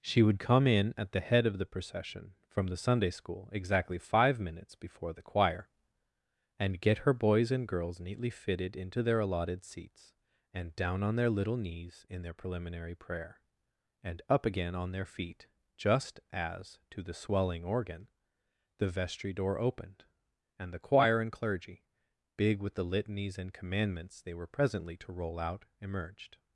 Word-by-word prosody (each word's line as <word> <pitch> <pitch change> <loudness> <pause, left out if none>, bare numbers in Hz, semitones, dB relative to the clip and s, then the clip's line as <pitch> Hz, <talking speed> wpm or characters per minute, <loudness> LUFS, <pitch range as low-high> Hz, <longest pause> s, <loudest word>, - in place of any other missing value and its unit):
She 115 - +6
would 105 -2 +5
come 130 +3 +6
in 110 -2 +5
at 105 -3 -5
the 95 - +1
head 120 +5 +5
of 100 -4 +1
the 95 - -1
procession 95 +1 -9 0.2
from 100 -2 -1
the 90 0 -4
Sunday 120 -5 +3
School - - -11
exactly 95 -3 0
five 120 +3 +5
minutes 85 -5 -9
before - - -9
the - - -18
choir, - - +2 0.9
and 95 -3 -1
get 105 +1 +5
her 140 - +5
boys 115 -1 +4
and 130 -2 +1
girls 85 -2 -3
neatly 100 +7 -5
fitted 95 -2 -3
into 95 +6 -3
their 115 -1 +4
allotted 90 -2 -1
seats, 95 - -16 0.4
and 85 -3 -8
down 95 +1 -1
on 105 +3 +1
their 120 0 +4
little 110 +2 0
knees 85 -4 -9
in 90 -1 -9
their 85 -1 -9
preliminary 85 -1 -8
prayer, 85 -1 -9 0.6
and 85 0 -9
up 140 -2 +5
again 95 -5 -1
on 90 0 -4
their 95 0 -4
feet 85 -3 -10 0.3
just - - +2
as, - - -6
to - - -9
the - - -9
swelling 95 -4 -1
organ, 95 -2 -3 0.7
the 105 - +1
vestry 90 +1 -4
door 95 +1 -1
opened, 110 -5 -3 0.5
and 90 -2 -9
the 85 - -9
choir 115 -5 +6
and 115 0 -2
clergy, 100 -7 -5 0.5
big 105 0 +3
with 100 0 -6
the 95 - -2
litanies 100 +1 -3
and 95 +1 -8
commandments 95 -2 -3
they 90 - -10
were 85 0 -9
presently 95 -7 -1
to 95 - -14
roll 85 -2 -6
out, 85 +4 -5
emerged. 95 -2 -9
95 Hz, 170 wpm, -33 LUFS, 90-110 Hz, 0.9 s, She